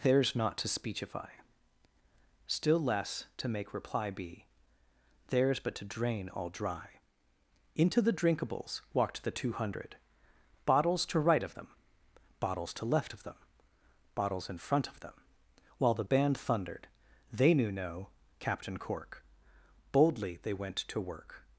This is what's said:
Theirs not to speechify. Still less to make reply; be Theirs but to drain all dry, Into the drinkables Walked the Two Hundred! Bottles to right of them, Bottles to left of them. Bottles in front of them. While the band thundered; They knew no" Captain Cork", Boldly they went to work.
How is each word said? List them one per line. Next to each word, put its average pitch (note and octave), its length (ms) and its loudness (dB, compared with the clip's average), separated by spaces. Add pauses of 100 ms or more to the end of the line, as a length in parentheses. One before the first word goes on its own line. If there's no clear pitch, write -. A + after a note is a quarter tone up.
Theirs C3 320 4
not A2+ 240 0
to - 80 -4
speechify. - 600 -8 (1160)
Still D#3 320 2
less A2 460 -2 (120)
to - 100 -4
make G#2 260 -4
reply; G#2+ 360 -4
be F#2 380 -10 (800)
Theirs C3 320 2
but - 160 -4
to - 100 -10
drain A2 440 -2
all F2+ 200 -4
dry, F2 500 -6 (760)
Into E3+ 260 4
the G#3+ 100 4
drinkables E3 720 0 (120)
Walked A#2 300 0
the A2+ 80 -2
Two A#2 220 -4
Hundred! G2+ 440 -6 (680)
Bottles D#3+ 420 4
to E3+ 120 2
right D3+ 240 4
of F2+ 120 -8
them, - 220 -16 (640)
Bottles F2+ 360 -4
to - 100 -6
left C3+ 280 0
of - 120 -14
them. - 140 -12 (760)
Bottles G2 340 -2
in F#2 100 -8
front C#3+ 300 0
of - 120 -18
them. - 140 -12 (640)
While A#2+ 180 4
the G#2+ 80 -2
band C3+ 360 4
thundered; F#2 520 -4 (420)
They C3+ 240 6
knew A#2 160 4
no" F#2 380 -6 (320)
Captain G2+ 360 -4
Cork", - 480 -8 (680)
Boldly B2 500 4
they G#2+ 100 -2
went G2 240 -4
to - 220 -4
work. F2+ 460 -8 (140)